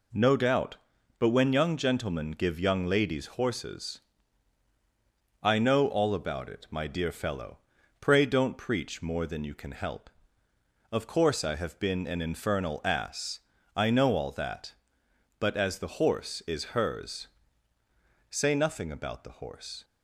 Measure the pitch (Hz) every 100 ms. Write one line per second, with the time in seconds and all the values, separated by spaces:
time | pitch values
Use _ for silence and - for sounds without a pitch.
0 | _ 104 123 135 123 123 - - _ _
1 | _ _ 117 123 131 135 170 160 131 127
2 | 113 85 76 76 90 80 95 95 90 101
3 | 101 76 - - 123 113 60 50 - -
4 | _ _ _ _ _ _ _ _ _ _
5 | _ _ _ _ 104 110 120 139 139 104
6 | 104 95 82 69 62 - - 78 76 76
7 | 85 - 85 69 52 - _ _ _ _
8 | - 143 143 131 131 - - 104 - -
9 | 82 85 82 78 73 73 71 67 90 55
10 | - _ _ _ _ _ _ _ _ 113
11 | - 160 160 - 80 76 85 - 98 92
12 | 80 85 82 80 107 98 90 73 95 76
13 | 50 - - - _ _ _ - 110 120
14 | 135 92 69 - 69 50 - _ _ _
15 | _ _ _ _ 107 104 98 - 87 -
16 | 156 90 - - - 78 - 120 95 58
17 | - - - _ _ _ _ _ _ _
18 | _ _ _ - 143 143 156 - 82 71
19 | 69 60 - - 62 50 - - - _